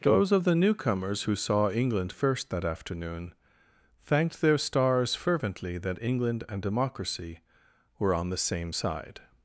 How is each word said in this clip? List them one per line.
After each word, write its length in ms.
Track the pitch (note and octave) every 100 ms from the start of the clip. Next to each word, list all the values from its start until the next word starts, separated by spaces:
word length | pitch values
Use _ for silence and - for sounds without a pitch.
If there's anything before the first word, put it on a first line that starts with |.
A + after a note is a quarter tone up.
Those 280 | - F#3+ G3
of 140 | G3
the 100 | F3+
newcomers 680 | E3+ G3 G#3+ - F#2+ F#2+ G#2
who 140 | - G#2
saw 340 | - G#2 G#2
England 400 | G#2+ B2+ G#2+ F#2
first 380 | - C#3 B2+ -
that 140 | F2+
afternoon 680 | E2+ D#2+ - E2+ E2 E2+ F2 - _ _ _ _ _ _
thanked 400 | - D3 E3 -
their 160 | D#3+ D3
stars 580 | - C#3 B2+ B2+ B2
fervently 640 | - - E3+ G#2+ F2+ F#2 F2
that 260 | F#2+ F#2
England 440 | A#2 B2+ A#2+ A#2 -
and 140 | G2+
democracy 800 | G2 A2 C3 - F#2 - E2+ E2 _ _ _ _ _ _
were 160 | G2
on 140 | E2+ F2+
the 80 | F2+
same 380 | - F2 E2+
side. 500 | - G2 D#2 - - - _